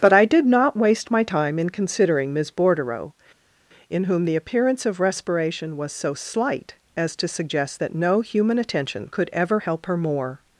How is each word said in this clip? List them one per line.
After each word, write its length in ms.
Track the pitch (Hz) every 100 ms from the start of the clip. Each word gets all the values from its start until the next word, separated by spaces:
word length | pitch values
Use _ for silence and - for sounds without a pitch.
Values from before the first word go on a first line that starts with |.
But 120 | -
I 120 | 196
did 220 | 262 320 262
not 280 | 247 277
waste 360 | 214 220 220 -
my 120 | 226
time 360 | 220 175 147 156
in 100 | 175
considering 640 | 190 190 - 185 151 135
Miss 160 | 147 151
Bordereau, 640 | - 185 160 123 117 78 _ _ _ _ _ _ - _
in 140 | 170
whom 200 | 185 175
the 120 | 170 160
appearance 500 | - 240 254 254 233
of 140 | 180
respiration 760 | 190 185 - 175 160 - 160 147
was 140 | 147
so 240 | - 151
slight 640 | 143 - 226 262 - - - _
as 220 | - 165 -
to 100 | 170
suggest 540 | - 156 151 139 -
that 160 | -
no 260 | 160 175 202
human 380 | 226 208 220 233
attention 520 | 233 160 139 101 -
could 180 | - 175
ever 280 | - 175 214
help 300 | 180 165 -
her 100 | 175
more. 440 | 160 143 127 139 _